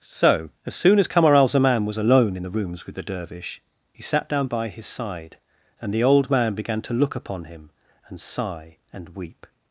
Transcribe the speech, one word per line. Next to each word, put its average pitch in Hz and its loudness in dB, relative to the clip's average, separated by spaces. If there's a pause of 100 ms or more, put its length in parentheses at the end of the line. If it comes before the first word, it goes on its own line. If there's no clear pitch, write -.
So, 85 0 (160)
as - -8
soon 208 4
as 196 2
Kamar 160 4
al 135 6
Zaman 127 2
was 104 -4
alone 110 4
in 90 -6
the 90 -6
rooms 92 -4
with 87 -14
the 90 -8
Dervish, 87 -8 (280)
he 110 -20
sat - -2
down 139 0
by 117 -4
his 107 -12
side 90 -8 (440)
and 104 -4
the 110 2
old 139 4
man 117 2
began 110 -4
to - -6
look 139 0
upon 92 -8
him 80 -16 (380)
and 90 -12
sigh 82 -8 (160)
and 87 -12
weep. 87 -12 (240)